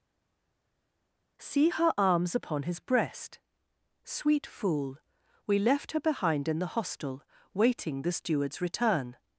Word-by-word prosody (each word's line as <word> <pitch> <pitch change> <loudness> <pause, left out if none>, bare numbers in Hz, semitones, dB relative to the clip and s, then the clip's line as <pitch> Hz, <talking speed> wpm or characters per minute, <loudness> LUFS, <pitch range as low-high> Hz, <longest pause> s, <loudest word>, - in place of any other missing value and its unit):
See 295 +3 +3
her 330 -1 +3
arms 180 -1 +3
upon 150 -11 -2
his 175 +3 -4
breast. 250 +6 -1 0.6
Sweet 300 -1 +1
fool, 145 - -3 0.5
we 200 -1 +3
left 270 +9 +2
her 315 - +1
behind 170 - 0
in 160 +1 0
the 180 - -4
hostel, 145 - -4 0.3
waiting 195 - +1
the 175 - 0
steward's 150 -3 -2
return. 175 - 0
180 Hz, 120 wpm, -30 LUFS, 150-245 Hz, 0.6 s, See